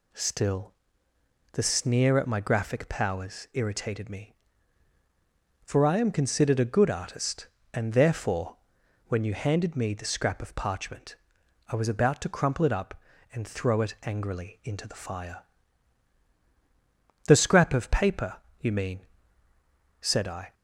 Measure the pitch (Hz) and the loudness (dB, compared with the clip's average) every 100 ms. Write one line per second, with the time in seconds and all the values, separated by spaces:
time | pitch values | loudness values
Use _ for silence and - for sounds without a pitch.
0 | _ - - - 101 95 101 _ _ _ | _ -8 -8 0 0 0 -8 _ _ _
1 | _ _ _ _ _ - 113 - 131 120 | _ _ _ _ _ -4 -2 0 2 4
2 | 131 135 131 107 101 110 98 120 - - | 4 4 2 -4 2 0 0 -8 -8 -4
3 | 104 95 95 - - 139 110 101 110 104 | -2 -2 -8 -12 -8 -4 -4 -4 -8 -10
4 | 98 98 104 _ _ _ _ _ _ _ | -10 -12 -14 _ _ _ _ _ _ _
5 | _ _ _ _ _ _ - 143 147 185 | _ _ _ _ _ _ -2 2 4 4
6 | 240 - 135 - 143 127 123 196 202 90 | 0 0 -2 2 4 4 2 4 4 2
7 | 90 - - - - _ _ 120 113 117 | -8 -8 -8 -8 -16 _ _ -6 0 4
8 | 160 - - 85 85 - _ _ _ _ | 4 4 -2 -4 -6 -14 _ _ _ _
9 | _ 117 107 98 143 160 180 139 110 104 | _ -2 0 -2 0 0 0 -2 -2 -4
10 | - - 104 92 - - 107 95 - - | -6 -2 -2 -4 -8 -6 -6 -6 -10 -14
11 | - - _ _ _ _ - 113 113 104 | -18 -20 _ _ _ _ -8 -2 -2 2
12 | 120 139 - - 139 139 156 98 95 - | 0 0 -8 -2 -2 2 2 0 -4 -16
13 | _ _ _ 123 107 - 127 110 107 - | _ _ _ -10 -10 -2 0 2 0 -4
14 | - 104 101 90 92 - - 101 104 - | -6 -4 -4 -6 -10 -12 -10 -10 -10 -14
15 | - 95 87 85 _ _ _ _ _ _ | -10 -10 -10 -14 _ _ _ _ _ _
16 | _ _ _ _ _ _ _ _ _ _ | _ _ _ _ _ _ _ _ _ _
17 | _ _ - 147 - 185 165 131 - - | _ _ 6 6 8 6 6 2 2 2
18 | 196 185 95 - _ _ 123 101 95 92 | 4 0 -8 -8 _ _ -2 -2 -4 -8
19 | - _ _ _ _ _ _ _ _ _ | -14 _ _ _ _ _ _ _ _ _
20 | - 120 95 87 95 _ | -2 -2 -2 -8 -14 _